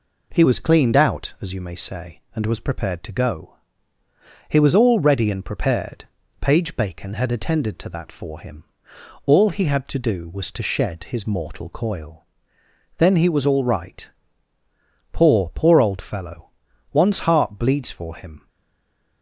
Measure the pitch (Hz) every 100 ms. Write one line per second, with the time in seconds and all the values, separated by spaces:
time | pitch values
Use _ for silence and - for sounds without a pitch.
0 | _ _ _ - 151 123 - 160 123 131
1 | 147 85 - - 92 95 90 85 - 92
2 | 82 - _ - 107 113 - - 101 87
3 | - 98 127 85 87 _ _ _ _ _
4 | _ _ - - _ 151 147 175 247 226
5 | 147 127 110 95 - 101 135 113 - -
6 | - _ _ _ - 156 170 - 101 -
7 | 98 107 120 120 - 160 113 90 98 82
8 | 82 - 87 78 - 76 - _ _ -
9 | - - - 156 208 170 170 143 - 135
10 | 117 92 85 92 - - - - 110 80
11 | - 120 107 98 80 - 85 - 113 92
12 | 78 80 _ _ _ _ _ _ _ -
13 | 175 185 175 151 139 139 123 98 85 -
14 | - _ _ _ _ _ _ _ _ _
15 | _ - 165 110 87 - 160 160 110 98
16 | - 101 85 82 - _ _ _ _ 139
17 | 196 196 - 165 117 104 120 143 - -
18 | 82 - 82 76 _ _ _ _ _ _
19 | _ _